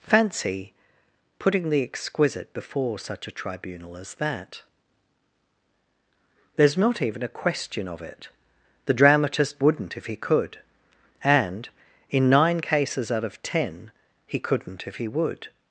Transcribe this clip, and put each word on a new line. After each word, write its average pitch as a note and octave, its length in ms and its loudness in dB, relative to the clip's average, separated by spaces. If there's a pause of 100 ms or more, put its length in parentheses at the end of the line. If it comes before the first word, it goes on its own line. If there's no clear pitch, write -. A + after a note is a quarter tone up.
Fancy G3 720 0 (640)
putting F#3 300 0
the D3 140 2
exquisite - 680 -2
before B2 460 -4
such - 280 -10
a G2+ 100 -12
tribunal F2+ 600 -10
as F#2 180 -14
that! C3 460 -6 (1900)
There's D3 220 6
not A3+ 240 2
even A#2 220 -2
a B2 40 -6
question - 600 -4
of E2+ 140 -8
it. - 280 -14 (560)
The B2+ 80 2
dramatist C#3+ 680 4
wouldn't C#3+ 360 2
if - 80 -12
he A2 100 -6
could, - 440 -2 (640)
and A#2 460 2 (400)
in C3 200 4
nine D#3+ 320 4
cases C#3 480 -2
out A2+ 140 0
of - 180 -8
ten G#2 500 -4 (360)
he - 120 -4
couldn't - 480 -4
if G2 100 -12
he A2+ 100 -4
would. B2 400 -4 (220)